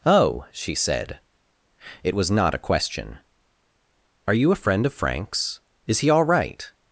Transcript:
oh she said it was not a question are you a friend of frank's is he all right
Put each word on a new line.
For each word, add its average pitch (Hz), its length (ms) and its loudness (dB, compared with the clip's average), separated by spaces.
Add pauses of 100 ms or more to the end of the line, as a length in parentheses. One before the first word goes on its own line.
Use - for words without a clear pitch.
oh 104 460 4
she - 220 -8
said - 460 -4 (840)
it 92 120 -2
was 95 160 -2
not 95 240 2
a 67 60 -6
question 60 580 -4 (1080)
are 104 60 2
you 135 180 4
a 196 40 4
friend 104 300 0
of - 80 -2
frank's - 640 -6 (260)
is - 140 -2
he 143 100 2
all 156 140 4
right 151 480 -2 (200)